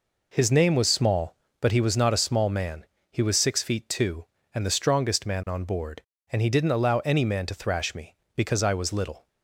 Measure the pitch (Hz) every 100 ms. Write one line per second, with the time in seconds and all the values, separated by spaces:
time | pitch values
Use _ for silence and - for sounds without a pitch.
0 | _ _ _ - 117 139 175 147 110 -
1 | 113 92 82 _ _ _ 117 117 113 107
2 | 120 110 - 117 104 98 90 78 - _
3 | _ - 107 101 135 - - 113 _ -
4 | 107 80 - _ _ 113 98 - - 139
5 | 120 - 104 95 92 92 92 92 78 76
6 | _ _ _ 113 117 139 156 117 120 120
7 | 147 151 117 98 92 98 - 87 - 82
8 | 78 _ _ - 110 110 104 95 87 104
9 | 85 78 _ _